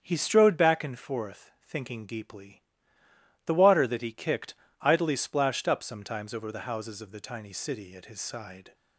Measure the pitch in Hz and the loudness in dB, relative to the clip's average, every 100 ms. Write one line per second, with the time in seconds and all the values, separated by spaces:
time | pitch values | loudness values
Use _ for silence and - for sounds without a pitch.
0 | - 170 - 214 214 160 160 160 143 123 | -4 -4 4 8 6 8 4 4 -4 -10
1 | - 135 104 95 - _ _ 151 127 117 | -6 -6 -6 -12 -20 _ _ -8 -6 -10
2 | 107 117 107 104 98 104 _ _ _ _ | -8 -10 -10 -16 -18 -20 _ _ _ _
3 | _ _ _ _ - 165 196 175 127 117 | _ _ _ _ -2 6 8 8 4 0
4 | 117 - 165 123 - - _ _ 143 165 | -4 -6 -4 -2 -4 -20 _ _ 2 2
5 | 165 135 - 147 135 123 - 143 - 110 | 2 -2 -2 0 0 0 -2 -2 -4 -14
6 | 101 110 104 117 107 110 90 113 110 101 | -8 -8 -6 -8 -8 -8 -6 -6 -8 -12
7 | 101 104 - 117 104 95 - 120 92 92 | -14 -14 -12 -12 -10 -10 -8 -8 -10 -16
8 | - 107 - 120 104 92 92 _ _ | -16 -12 -10 -10 -14 -18 -20 _ _